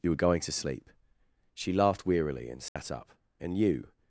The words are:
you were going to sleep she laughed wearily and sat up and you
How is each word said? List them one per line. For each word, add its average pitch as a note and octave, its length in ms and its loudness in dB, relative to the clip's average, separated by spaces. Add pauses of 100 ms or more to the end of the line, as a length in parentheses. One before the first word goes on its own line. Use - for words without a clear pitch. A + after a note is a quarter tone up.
you E2+ 80 0
were E2 60 2
going F2 260 2
to D#2 100 -6
sleep - 380 -8 (640)
she - 200 -6
laughed G2 320 4
wearily D2+ 440 0
and B1+ 120 -12
sat - 300 -10
up A#1+ 200 -10 (280)
and F2 180 -4
you F#2+ 340 2 (180)